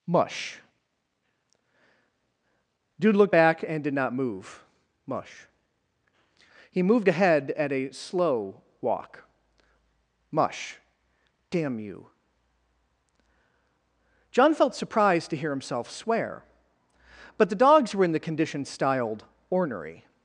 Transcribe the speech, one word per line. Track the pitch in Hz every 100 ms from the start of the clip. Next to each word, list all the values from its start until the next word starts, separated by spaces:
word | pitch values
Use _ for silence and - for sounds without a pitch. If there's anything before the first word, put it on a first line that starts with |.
| -
"Mush!" | 170 101 - - - _ _ _ _ _ _ _ _ _ _ _ _ _ _ _ _ _ _ _ _ _ _ _ -
Dude | 202
looked | 202 202
back | 170 160 160 214
and | 156
did | 143
not | 139 127
move. | 123 127 95 95 - _ _ _ _ -
"Mush!" | 117 - - - _ _ _ _ _ _ _ _ _ _ - _
He | 185
moved | 180 240 190
ahead | 160 196 151 139
at | - 143
a | 135 135
slow | - - 180 175 120 98 - _ _
walk. | 123 90 - - _ _ _ _ _ _ _ _ _ _ _
"Mush, | 156 131 - - - _ _ _ _ _ _ _
damn | 180 147 117
you!" | 104 87 - _ _ _ _ _ _ _ _ _ _ _ _ _ _ _ _ _ _ _ _ _ _
John | - 285
felt | 311 285 -
surprised | - 226 208 170 -
to | 151
hear | 151
himself | 135 - 123 117
swear; | - - 226 113 - _ _ _ _ _ _ _ - - -
but | 202
the | 196
dogs | 262 311 226
were | 196
in | 180
the | 156
condition | 165 156 156 151 131
styled | - 139 131 117 110 - _ _
"ornery." | 185 170 101 78 85 _ _